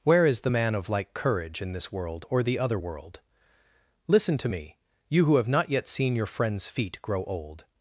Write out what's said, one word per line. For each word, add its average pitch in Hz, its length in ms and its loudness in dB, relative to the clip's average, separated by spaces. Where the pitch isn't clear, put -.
Where 170 220 6
is 131 160 4
the - 80 -2
man 117 260 2
of 98 140 -4
like 101 260 -4
courage 85 460 -2
in 92 120 -6
this 90 200 -6
world 85 380 -6
or 127 120 2
the 123 160 0
other 117 200 -2
world? 82 440 -10
Listen 175 320 4
to - 100 -4
me, 85 300 -6
you 165 160 4
who 147 120 6
have 117 120 2
not 160 200 0
yet 135 180 -2
seen 127 280 2
your 110 120 0
friends' 107 420 -2
feet - 320 -4
grow 95 240 -4
old. 78 400 -8